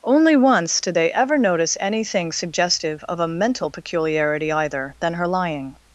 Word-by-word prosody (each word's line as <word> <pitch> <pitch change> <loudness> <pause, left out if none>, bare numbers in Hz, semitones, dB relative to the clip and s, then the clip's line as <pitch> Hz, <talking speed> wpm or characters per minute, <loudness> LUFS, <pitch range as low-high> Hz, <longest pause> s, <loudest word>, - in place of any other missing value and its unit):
Only 305 +6 +5
once 255 - +4
did 180 -2 -2
they 165 -1 +2
ever 265 +6 +2
notice 170 - +2
anything 195 -4 -2
suggestive 170 -2 -1
of 175 -1 -6
a 170 - 0
mental 210 +4 -2
peculiarity 155 -1 -2
either 140 -3 -3
than 170 -1 -2
her 175 0 -3
lying. 155 -7 -4
170 Hz, 160 wpm, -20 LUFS, 155-200 Hz, -, Only